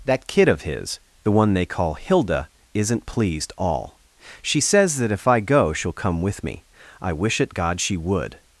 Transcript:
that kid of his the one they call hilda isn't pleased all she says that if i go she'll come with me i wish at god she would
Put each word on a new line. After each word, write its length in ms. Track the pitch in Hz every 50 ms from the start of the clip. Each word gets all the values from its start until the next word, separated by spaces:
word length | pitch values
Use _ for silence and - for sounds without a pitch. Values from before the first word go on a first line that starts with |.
| -
that 220 | 135 127 131 -
kid 220 | - - 196 190 156
of 120 | 95 76
his 380 | - - 69 50 50 - - - _ _ _ _ _
the 80 | 107
one 220 | 101 107 107 104 98
they 120 | 92 90
call 280 | - - - 90 80 76
hilda 560 | - - - 190 185 131 87 82 67 65 - _ _ _ _ _
isn't 320 | 107 107 101 120 110 -
pleased 480 | - - 120 110 92 80 76 - - -
all 420 | - 92 90 78 60 - - _ _ _ _ _ _ - - - -
she 180 | - - - 151
says 380 | - - 202 202 202 180 147
that 140 | 135 120 107
if 160 | 104 95 -
i 120 | 127 123 117
go 340 | 101 98 139 147 104 78 78
she'll 200 | - - 90 80
come 280 | - - 95 85 82
with 220 | 87 101 98 - -
me 220 | 73 - - _ _ _ - - - - -
i 120 | - 92 82
wish 260 | 76 95 110 - -
at 120 | 139 - -
god 260 | - 87 82 87 87
she 180 | - - 101
would 420 | 85 80 90 98 87 62 52 - - _ _ _ _